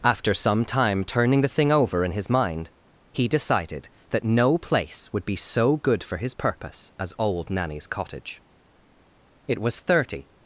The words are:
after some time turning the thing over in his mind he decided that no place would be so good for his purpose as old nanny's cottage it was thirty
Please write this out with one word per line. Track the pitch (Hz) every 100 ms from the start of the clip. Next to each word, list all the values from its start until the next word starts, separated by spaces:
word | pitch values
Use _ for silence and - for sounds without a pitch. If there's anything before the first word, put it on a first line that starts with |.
after | 123 117 -
some | 98 107 104
time | 113 131 113 98
turning | 92 120 120 139
the | 135
thing | - 147
over | 151 117 90
in | 90
his | 95 95
mind | 127 104 80 82 _ _ _ _
he | - 120
decided | 147 - 110 82 76 - _ _
that | 113
no | 110 117 123 165
place | - 131 - - -
would | 104
be | 98
so | 98 - 120 117 151
good | - 104
for | - 87
his | 123
purpose | - 123 - 73 - - -
as | 92 -
old | 107 87 80
nanny's | 95 82 76
cottage | - - 90 67 - - _ _ _ _ _ _ _ _ _ _ -
it | 110
was | 113 -
thirty | - 175 127 69 - _